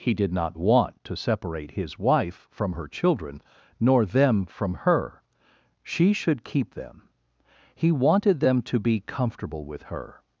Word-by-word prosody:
He 120 Hz, -3 st, +1 dB
did 100 Hz, -4 st, -1 dB
not 85 Hz, -2 st, -2 dB
want 115 Hz, +9 st, +3 dB
to -, -, -8 dB
separate 75 Hz, -3 st, -4 dB
his -, -, -7 dB
wife 85 Hz, +3 st, +1 dB
from 100 Hz, -4 st, -4 dB
her 85 Hz, -3 st, -9 dB
children, 70 Hz, 0 st, -1 dB, 0.4 s
nor 125 Hz, +1 st, +5 dB
them 110 Hz, -2 st, +3 dB
from 90 Hz, +2 st, -4 dB
her. -, -, 0 dB, 0.6 s
She 175 Hz, +4 st, +3 dB
should 160 Hz, -, 0 dB
keep 135 Hz, -4 st, -3 dB
them. -, -, -13 dB, 0.7 s
He 165 Hz, -, +2 dB
wanted 175 Hz, -, +3 dB
them 130 Hz, -2 st, +3 dB
to 120 Hz, -, -1 dB
be 110 Hz, -1 st, +1 dB
comfortable 105 Hz, -, -5 dB
with 75 Hz, 0 st, -11 dB
her. -, -, -11 dB
110 Hz, 155 wpm, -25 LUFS, 85-130 Hz, 0.7 s, nor